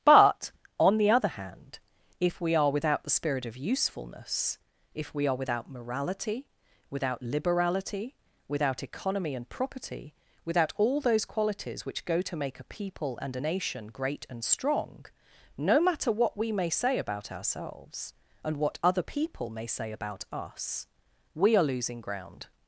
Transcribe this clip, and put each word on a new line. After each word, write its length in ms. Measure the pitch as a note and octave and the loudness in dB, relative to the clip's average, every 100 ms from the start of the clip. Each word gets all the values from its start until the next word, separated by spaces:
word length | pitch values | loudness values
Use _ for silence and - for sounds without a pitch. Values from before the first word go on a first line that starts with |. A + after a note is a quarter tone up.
But, 480 | - C#4 C3+ - - _ _ - | 12 10 10 6 -12 _ _ 4
on 180 | E3 A3 | 4 6
the 120 | G#3 | 4
other 180 | A#3+ G3+ | 4 2
hand, 520 | - F#2+ - - - _ _ _ _ | -4 -12 -14 -20 -20 _ _ _ _
if 220 | F3+ - | 0 2
we 140 | E3+ | 2
are 160 | D#3+ D3 | 4 4
without 320 | C#3+ D3+ D3 | 4 2 0
the 60 | - | 0
spirit 360 | - D#3+ C3+ | -2 0 -2
of 120 | A#2+ A#2+ | -4 -6
usefulness, 1000 | D#3 C4 - - A#2+ - - - - - _ _ _ | -2 0 -2 -4 -12 -12 -8 -4 -4 -6 _ _ _
if 200 | - D3 | -10 -6
we 140 | D3 C#3+ | 0 0
are 80 | |
without 340 | C3 B2+ A#2+ D3 | 0 0 -2 -4
morality, 760 | F2+ A#2+ B2+ C#3+ G3 A3+ A#3 - _ _ _ _ | -12 -6 -4 -4 -4 -4 -6 -8 _ _ _ _
without 320 | C#3 C3 B2 | -4 -2 -2
liberality, 960 | A#2+ C#3+ F3 F3 F3 F#3+ F#3+ G3 B3 _ _ _ - | -2 0 2 2 2 0 -2 -6 -6 _ _ _ -6
without 360 | D3 C#3+ B2+ | 0 0 0
economy 520 | C#3+ - F#3+ G3 E3+ | -8 -4 -2 0 -2
and 120 | B2+ A#2+ | -4 -8
property, 680 | - B3+ - - A#2+ C#3 _ _ _ | -6 -6 -4 -10 -10 -12 _ _ _
without 300 | - E3+ D#3+ | -2 0 0
all 260 | - A3 C#4+ | 2 2 2
those 240 | B3+ A3 | 2 2
qualities 600 | - - G#3+ G3+ B2+ A2+ | 0 -2 -2 -2 -8 -6
which 200 | - - | -8 -8
go 160 | - E3 | -2 0
to 140 | - | 0
make 240 | D#3 C#3+ - | -4 -4 -6
a 60 | |
people 520 | - - G3+ - C#3+ A#2+ | -16 -8 -8 -4 -4 -4
and 140 | C3+ | -6
a 60 | B2+ | -4
nation 500 | D3 F#3 - B2 G#2+ | -2 -2 -4 -6 -10
great 360 | A2 C3 D3 - | -4 -4 -4 -10
and 140 | A#2 | -8
strong, 600 | - - C4+ C4 F#2+ - - _ _ - - - | 0 2 2 0 -2 -12 -20 _ _ -20 -18 -2
no 240 | D#3 B3+ | 4 6
matter 320 | F4+ D#4 B3+ | 4 2 -2
what 240 | G#3+ A#3+ G#3 | 2 0 0
we 160 | A3+ | -2
may 180 | G#3 F3 | 0 -2
say 280 | - B3 A#3+ | 0 0 0
about 340 | B2+ G#2 - | -2 -6 -6
ourselves 840 | F2+ - - E3+ - D3 - - _ _ _ | -6 -6 -6 -8 -12 -14 -12 -12 _ _ _
and 120 | D#3 D3 | -6 -2
what 220 | D3 - | -2 2
other 180 | F3+ F#3 | 2 2
people 480 | - C#4+ E4 - A2+ | -4 -4 -4 -4 -8
may 180 | A2 A#2 | -6 -6
say 260 | - A2+ | -6 -6
about 320 | G#2+ G#2 G2 - | -6 -8 -8 -8
us, 560 | D3 E2+ - - - - _ _ _ _ | -8 -8 -10 -10 -10 -12 _ _ _ _
we 220 | D#3 G3+ G#3+ | 2 4 6
are 80 | |
losing 360 | D3+ B2+ A2+ A#2+ | 4 0 -4 -6
ground. 480 | G#2+ G2+ F2+ G2 - _ | -6 -8 -8 -16 -18 _